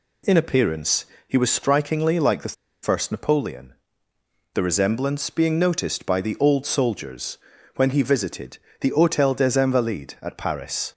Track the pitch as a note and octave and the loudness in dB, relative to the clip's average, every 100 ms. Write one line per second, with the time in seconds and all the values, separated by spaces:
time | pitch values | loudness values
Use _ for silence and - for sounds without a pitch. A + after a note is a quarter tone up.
0 | _ _ - F#3 D#3 C3+ G2+ D#2+ D2 - | _ _ 2 2 4 2 2 0 -4 -4
1 | - - _ B2+ B2 - - C#3+ D3+ D#3 | -6 -20 _ 0 2 0 2 2 2 -2
2 | D#3+ E3+ C3+ G#2 G#2 - _ _ - F#2 | 0 2 2 0 -6 -12 _ _ -2 -2
3 | - G#2+ - D3+ G#2 B1+ C2 _ _ _ | -2 -4 0 0 0 -10 -16 _ _ _
4 | _ _ _ _ _ - F2+ E2 G2 A2+ | _ _ _ _ _ -2 0 2 0 0
5 | C#3 C#3+ - - E3 D#3+ F3+ E3+ E2+ - | -2 -4 -6 0 0 2 0 0 -4 -6
6 | - F#2 G2 - D3 C#3+ C#3 - B2 G#2 | -2 -2 -2 0 2 2 -2 0 0 -2
7 | C#2 B1+ - - _ _ _ - C3+ C#3+ | -10 -10 -12 -12 _ _ _ 0 2 2
8 | A#2+ C3 F#2+ - C#2+ - _ _ C3+ D3 | 2 0 0 -8 -12 -14 _ _ 0 4
9 | E3+ - C#3 B2+ C3 B2+ C3+ B2+ A2+ F2+ | 4 4 0 2 2 2 2 2 0 -4
10 | C#2+ - E2+ - F2+ D2 C2+ - - | -8 -10 -12 -6 -6 -6 -6 -8 -8